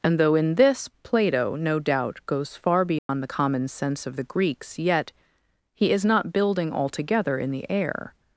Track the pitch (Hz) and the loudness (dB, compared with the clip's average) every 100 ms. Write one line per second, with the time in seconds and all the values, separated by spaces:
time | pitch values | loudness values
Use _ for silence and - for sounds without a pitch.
0 | 165 165 156 160 160 165 269 262 - _ | 2 4 4 4 2 4 4 4 -8 _
1 | - 233 202 131 110 147 160 156 147 135 | -2 2 2 2 0 -2 0 0 2 0
2 | 120 - - 143 143 - 180 175 180 156 | 0 -6 -4 -4 -4 -4 2 2 2 -2
3 | - 135 131 - 139 135 131 - 143 143 | -2 -4 -4 0 0 0 -2 -4 -4 -4
4 | 131 131 143 180 185 127 - - 170 165 | -6 -8 -4 0 0 -2 -12 -4 0 0
5 | - _ _ _ _ _ _ _ 180 196 | -2 _ _ _ _ _ _ _ 2 2
6 | 208 220 175 196 202 190 160 - 139 - | 2 2 0 0 0 0 -2 -2 -4 -4
7 | 151 - 165 131 131 135 - 202 165 - | -2 -2 0 -2 -4 -6 -4 -2 -2 -6
8 | - _ _ | -10 _ _